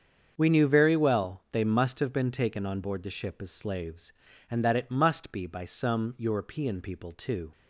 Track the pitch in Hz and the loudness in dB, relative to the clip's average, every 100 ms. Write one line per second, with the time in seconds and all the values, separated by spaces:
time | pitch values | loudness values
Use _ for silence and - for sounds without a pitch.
0 | _ _ _ - 160 160 147 147 156 160 | _ _ _ 0 4 6 6 8 6 6
1 | 147 117 92 92 _ 113 110 110 127 - | 4 4 0 -8 _ 0 2 2 2 0
2 | 135 131 127 120 117 104 98 98 98 98 | -2 0 -2 0 -2 -2 -4 -4 -4 -6
3 | 95 - 98 - 92 - 107 95 82 82 | -8 -8 -8 -8 -10 -6 -4 -4 -6 -10
4 | - _ _ - _ 120 117 117 - 127 | -16 _ _ -20 _ 0 2 2 -2 2
5 | 160 - - 101 87 90 90 - 123 117 | 2 0 -8 -10 -8 -10 -10 -4 -2 -2
6 | 113 123 113 104 - - 139 95 95 90 | -4 -4 -4 -2 -4 -4 -4 -4 -8 -10
7 | 87 - - 104 80 _ | -12 -12 -6 -6 -6 _